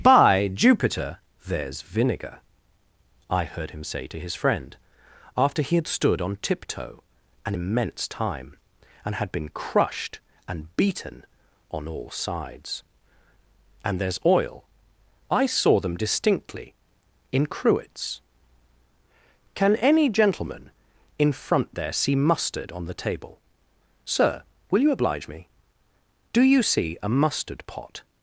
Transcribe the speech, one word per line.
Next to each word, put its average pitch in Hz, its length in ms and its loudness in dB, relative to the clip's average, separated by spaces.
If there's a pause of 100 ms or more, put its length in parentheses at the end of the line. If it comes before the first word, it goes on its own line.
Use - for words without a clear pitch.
'By 110 480 8
Jupiter 95 640 2 (300)
there's 71 360 -4
vinegar!' 107 560 -2 (880)
I 90 140 0
heard 80 260 -8
him 78 140 -12
say 67 240 -8
to - 120 -10
his 87 140 -8
friend, 78 420 -2 (640)
after 139 240 0
he 156 140 0
had 165 120 0
stood 90 360 0
on 101 140 -4
tiptoe - 680 -8 (420)
an 104 80 -4
immense 95 560 -2
time, 69 480 -6 (500)
and 104 120 -4
had 104 160 -4
been 78 160 -4
crushed - 720 -2 (260)
and 80 300 -6
beaten 85 460 -2 (500)
on 78 160 -4
all 65 220 -8
sides. 71 760 -8 (960)
'And 98 160 -2
there's 95 260 -2
oil! 156 400 2 (680)
I 233 160 2
saw 120 340 2
them 87 160 -4
distinctly, - 800 -2 (580)
in 143 140 2
cruets! - 760 -2 (1300)
Can 202 220 4
any 302 320 4
gentleman, 185 640 0 (480)
in 147 140 4
front - 420 0
there, 78 180 -4
see - 220 -2
mustard 139 560 0
on 85 160 -8
the 87 80 -6
table? - 460 -8 (640)
Sir, - 400 0 (260)
will 214 100 2
you 294 120 4
oblige 78 340 -2
me! 80 220 -14 (840)
Do 240 120 4
you 262 200 6
see 80 400 -2
a 104 60 -2
Mustard 135 580 0
Pot? - 360 -14 (200)